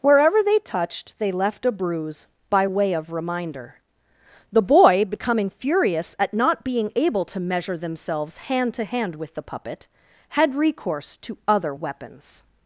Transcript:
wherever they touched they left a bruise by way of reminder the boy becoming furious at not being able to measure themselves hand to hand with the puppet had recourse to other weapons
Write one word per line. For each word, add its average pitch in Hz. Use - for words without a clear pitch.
wherever 302
they 403
touched -
they 202
left 190
a 247
bruise 170
by 196
way 196
of 160
reminder 165
the 220
boy 208
becoming 208
furious 240
at 202
not 240
being 233
able 240
to -
measure 180
themselves 160
hand 254
to 233
hand 196
with 156
the 151
puppet -
had 294
recourse 277
to -
other 170
weapons 139